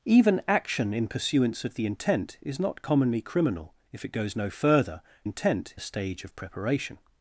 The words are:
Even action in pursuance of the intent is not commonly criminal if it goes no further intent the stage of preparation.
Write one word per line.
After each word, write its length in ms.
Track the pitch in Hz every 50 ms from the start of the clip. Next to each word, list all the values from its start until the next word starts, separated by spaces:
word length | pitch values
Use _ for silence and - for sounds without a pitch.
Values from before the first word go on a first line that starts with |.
| _
Even 360 | - 220 247 220 214 196 - -
action 460 | - 196 - - - - - 117 101 104
in 140 | 117 113
pursuance 560 | 107 - 127 - - - 135 127 117 113 - -
of 120 | 120 -
the 100 | - 110
intent 520 | 104 107 - - - 185 110 87 - - _
is 180 | - 151 135 139
not 220 | 185 196 - -
commonly 400 | - - 156 139 135 123 117 113
criminal 520 | - - - 180 170 135 95 82 80 - _ _ _ _
if 120 | - 113 -
it 80 | -
goes 240 | - 113 107 104 -
no 140 | 113 101 98
further 520 | - - - 147 151 147 117 - 80 82 _ _ _ _
intent 520 | _ 104 - - - 202 135 92 - - -
the 60 | -
stage 440 | - - - 107 98 95 92 - -
of 100 | 78 _
preparation. 640 | - - 90 - 92 98 113 143 - - - - - _ _ _ _